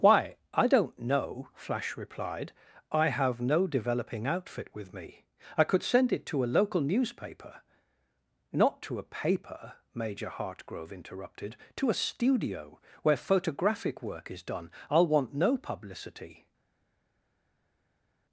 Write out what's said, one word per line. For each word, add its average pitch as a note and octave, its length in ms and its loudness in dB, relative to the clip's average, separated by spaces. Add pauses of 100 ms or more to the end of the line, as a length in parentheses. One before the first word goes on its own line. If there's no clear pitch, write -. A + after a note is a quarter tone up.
"Why, E3+ 360 6 (140)
I F3 140 4
don't A3 320 4
know," A#2+ 560 0
Flash - 420 -6
replied. G2+ 580 -6 (380)
"I D#3 180 2
have B2+ 300 0
no D3+ 280 2
developing A#2+ 580 -2
outfit D#3 480 -6
with G#2 220 -12
me. E2+ 300 -14 (300)
I D#3+ 80 4
could F3+ 200 2
send B3+ 280 4
it - 140 -2
to C#3 180 0
a A#2+ 60 0
local F3+ 320 2
newspaper," C#3+ 800 -4 (880)
"Not G3+ 300 2
to B2 160 -6
a G2 140 -8
paper," - 640 -4 (200)
Major A2 360 -6
Hartgrove F#2 640 -8
interrupted. F#2+ 640 -10 (200)
"To C4 160 0
a - 100 -2
studio A#2 800 -2 (220)
where B2 240 2
photographic F3+ 760 0
work F#2 300 -8
is F2+ 100 -10
done. F2 300 -8 (180)
I'll E3 160 6
want C#3+ 300 2
no F#3+ 200 2
publicity." - 920 -10 (1900)